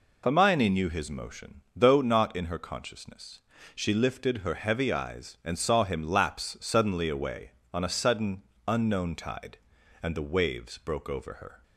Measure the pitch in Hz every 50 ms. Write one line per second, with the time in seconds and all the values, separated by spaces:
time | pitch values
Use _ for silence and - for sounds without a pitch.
0 | _ _ _ _ - 123 139 170 190 202 180 147 117 101 95 95 92 85 80 85
1 | 73 - 73 64 58 55 - - - - - 71 _ _ _ 92 120 127 139 147
2 | 135 117 117 110 110 - - - 87 82 85 78 - - - 62 - - - -
3 | - - - - - - - - _ _ _ - - - - - - 104 104 107
4 | 120 127 - - - 131 120 110 90 90 76 - - 107 113 120 135 120 85 71
5 | 65 62 60 62 64 - - _ _ 85 87 - - - 117 117 107 95 90 78
6 | 78 78 92 101 95 73 - - - - - - - - - 113 110 104 92 85
7 | 85 80 73 69 71 67 60 - 60 - _ _ _ _ - 87 90 87 - -
8 | - 127 120 107 110 101 95 95 _ _ _ _ _ - 113 117 113 110 104 92
9 | 90 85 80 - - - 57 - - - - _ _ _ _ _ _ _ - _
10 | - 82 80 80 73 73 78 92 87 76 64 60 58 - - - _ - 78 71
11 | - - 69 65 - - 50 - - - - - _ _ _